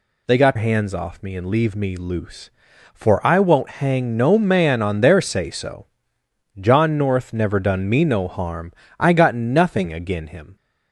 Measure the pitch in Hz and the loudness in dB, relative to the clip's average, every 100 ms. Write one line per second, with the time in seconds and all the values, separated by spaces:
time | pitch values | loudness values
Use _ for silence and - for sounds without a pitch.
0 | _ _ - 123 135 117 113 110 104 92 | _ _ -2 2 2 2 -2 -2 -2 -6
1 | 85 - 95 92 90 110 113 101 101 90 | -8 -10 -10 -8 -4 -2 -2 -2 -6 -6
2 | 90 87 82 - - _ _ _ - _ | -6 -6 -8 -18 -20 _ _ _ -20 _
3 | 110 98 127 180 190 143 - - 139 131 | 2 2 4 2 4 2 0 -4 -2 -2
4 | 123 113 131 214 202 185 160 120 104 104 | -2 0 2 2 2 2 2 0 0 2
5 | 123 190 - 98 82 - - - - _ | 4 4 2 -6 -6 -8 -12 -14 -20 _
6 | _ _ _ _ _ 98 98 135 160 151 | _ _ _ _ _ -4 4 4 4 0
7 | 139 127 - 113 107 98 95 95 95 123 | 0 0 -2 -2 0 0 0 -2 0 0
8 | 170 107 90 - 87 82 85 _ _ _ | 2 0 -4 -6 -6 -8 -12 _ _ _
9 | 165 175 160 117 117 135 175 - 87 80 | 0 4 2 0 0 0 0 -2 -6 -8
10 | 87 87 78 82 76 95 _ _ _ | -6 -6 -6 -16 -18 -20 _ _ _